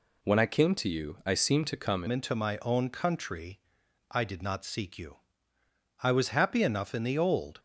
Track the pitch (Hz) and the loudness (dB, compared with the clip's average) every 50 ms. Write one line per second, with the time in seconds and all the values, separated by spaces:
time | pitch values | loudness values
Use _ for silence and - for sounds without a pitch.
0 | _ _ _ _ _ 98 104 107 113 - - - 151 175 190 - - 101 85 80 | _ _ _ _ _ 4 6 6 4 4 4 4 4 4 4 0 0 -2 -2 -2
1 | 78 73 73 - - 95 95 - - - 139 147 160 143 - - - - 101 92 | -4 -6 -8 -6 -2 0 0 0 2 2 2 2 2 -2 -6 -4 -2 0 0 0
2 | 87 113 123 131 - - 123 113 107 107 104 - - 120 120 123 127 127 - - | 0 -2 -2 -2 -2 -2 -2 0 0 -2 -2 -2 0 0 2 2 2 0 -4 -2
3 | - 175 170 - - - 92 82 82 - 110 _ _ _ _ _ _ _ _ _ | -2 -2 -2 -2 -6 -8 -8 -8 -8 -12 -14 _ _ _ _ _ _ _ _ _
4 | _ _ - 127 117 95 98 85 92 101 95 98 - - - 120 101 87 - - | _ _ -2 -2 -2 -2 -4 -6 -2 -2 -4 -4 -6 -6 -6 -6 -6 -6 -8 -12
5 | 87 73 71 _ _ _ _ _ _ _ _ _ _ _ _ _ _ _ _ _ | -12 -12 -14 _ _ _ _ _ _ _ _ _ _ _ _ _ _ _ _ _
6 | - 127 127 131 123 - - 139 - - - 240 214 143 113 101 101 - - 117 | 0 2 2 2 2 2 2 2 2 2 2 0 2 2 2 -2 -2 -4 -4 -4
7 | 113 123 135 151 170 185 170 104 73 73 - - | -2 -2 0 0 2 2 2 0 -2 -6 -12 -16